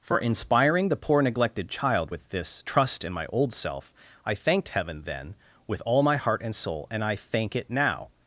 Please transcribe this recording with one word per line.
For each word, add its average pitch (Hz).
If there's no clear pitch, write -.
For -
inspiring 139
the 156
poor 143
neglected 117
child 98
with 73
this -
trust -
in 87
my 82
old 123
self, 69
I 107
thanked 180
Heaven, 82
then, 73
with 104
all 123
my 147
heart -
and 110
soul, 80
and 110
I 107
thank 110
it -
now! 117